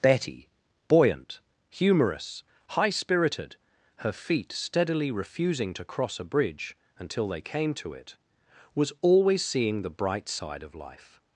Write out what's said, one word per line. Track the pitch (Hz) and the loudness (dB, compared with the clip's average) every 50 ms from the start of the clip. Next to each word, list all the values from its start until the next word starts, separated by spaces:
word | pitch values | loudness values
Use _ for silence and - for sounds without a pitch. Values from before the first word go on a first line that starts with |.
Betty, | - 131 135 123 - - 64 62 - _ _ _ _ _ _ _ _ | 8 6 6 4 0 -8 -12 -14 -20 _ _ _ _ _ _ _ _
buoyant, | _ 151 165 147 110 78 67 - - - - _ _ _ _ _ _ | _ 6 8 8 6 4 0 -8 -18 -20 -20 _ _ _ _ _ _
humorous, | - - 180 196 190 165 127 98 78 - - - - - _ _ _ _ _ - | -6 0 2 4 6 6 4 2 0 -6 -10 -12 -14 -16 _ _ _ _ _ -6
high | - - 101 107 | -2 0 0 0
spirited, | 92 - - - 180 175 170 147 - - 78 69 - _ _ _ _ _ _ _ _ | -2 -6 -2 0 0 2 2 0 -2 -4 -10 -12 -16 _ _ _ _ _ _ _ _
her | - - 110 | -6 -6 -6
feet | - - - - 170 131 - _ | -6 -6 -4 -2 -2 -2 -2 _
steadily | - - - - - 170 170 160 165 156 147 139 | -10 -10 -10 -4 0 0 0 0 0 -2 -2 -2
refusing | 117 98 95 - - - 170 180 170 123 113 95 85 | -2 -4 -6 -6 -4 -2 -2 -2 0 -2 -4 -4 -4
to | - 90 | -8 -12
cross | - - - 131 113 - - | -8 -4 -4 -4 -4 -4 -10
a | 107 | -10
bridge | 87 - 143 135 90 78 - - - - _ _ _ _ | -2 0 0 0 0 -4 -8 -12 -14 -14 _ _ _ _
until | _ 92 82 - 123 110 | _ -14 -8 -4 -4 -2
they | 98 90 80 | -2 -4 -8
came | - - - 151 156 151 143 | -8 -8 -6 -4 -4 -4 -4
to | - - 85 71 | -6 -8 -10 -12
it, | 64 64 - - _ _ _ _ _ _ _ _ - - _ _ | -12 -16 -20 -20 _ _ _ _ _ _ _ _ -20 -20 _ _
was | 147 147 143 - _ | -2 -2 -2 -2 _
always | - 175 180 190 196 190 196 180 - | 4 6 6 8 6 4 2 0 -2
seeing | - - 135 117 107 107 104 92 | -2 0 0 0 0 0 -2 -4
the | 90 | -6
bright | 78 - 101 95 95 101 - | -4 -2 0 0 0 -2 -4
side | - - - 85 76 73 73 78 | -8 -10 -8 -8 -8 -10 -10 -12
of | 76 - | -14 -14
life. | 80 73 67 65 - - _ _ _ _ _ _ | -14 -14 -14 -16 -20 -20 _ _ _ _ _ _